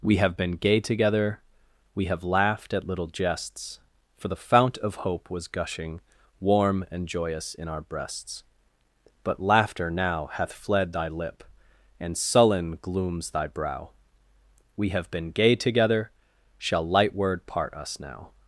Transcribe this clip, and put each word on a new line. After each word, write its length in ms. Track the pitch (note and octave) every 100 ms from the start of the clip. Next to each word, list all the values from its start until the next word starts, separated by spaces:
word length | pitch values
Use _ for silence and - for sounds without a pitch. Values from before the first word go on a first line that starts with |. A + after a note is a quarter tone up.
We 140 | - G2
have 180 | F#2+
been 180 | F2 F2+
gay 260 | E2+ G2+ G#2+
together; 600 | - A2+ G#2+ G#2+ G#2 G#2+ _ _ _ _ _
We 120 | -
have 180 | F#2 F2
laughed 500 | F2+ F#2 G2+ G#2+ -
at 140 | G2 F2
little 180 | F2+
jests; 760 | E2+ - F2+ E2 - - - - _ _ _ _
For 120 | F#2+
the 120 | F#2
fount 380 | - B2 B2+ -
of 280 | G#2 - G2
hope 220 | F2 -
was 180 | F2+ E2+
gushing 540 | F2+ E2 - D#2+ E2 _ _ _ _
Warm 440 | F#2+ G#2 G2 F#2+ F#2
and 180 | F2 E2+
joyous 480 | F2 E2+ D#2 -
in 120 | - E2
our 140 | D#2
breasts, 640 | D2+ D2+ C2+ - - - _ _ _ _ _ _ _ _
But 160 | - -
laughter 520 | F#2+ G#2+ G#2+ - E2+
now 380 | E2+ F#2 E2 D2
hath 180 | - F2
fled 440 | - - G2+ F#2
thy 160 | E2 E2
lip, 340 | D#2+ E2 - - - _ _ _ _
And 180 | F2 E2+
sullen 600 | - B2 A#2 F#2+ E2+ E2
glooms 500 | - F#2 F#2 F2 -
thy 160 | D#2 D2+
brow; 440 | - D2+ C#2 D2+ _ _ _ _ _ _ _ _ -
We 120 | G2+
have 220 | F#2 F2
been 200 | F2 E2
gay 260 | F2+ A2 A#2+
together, 540 | C3 A#2+ A2+ A2 A2 _ _ _ _ _
Shall 300 | - E2+ E2
light 260 | F#2+ G#2
word 320 | G2 G2 F2+
part 280 | - E2+ D2+
us 260 | D2 D2 -
now? 320 | C#2+ A#1 - _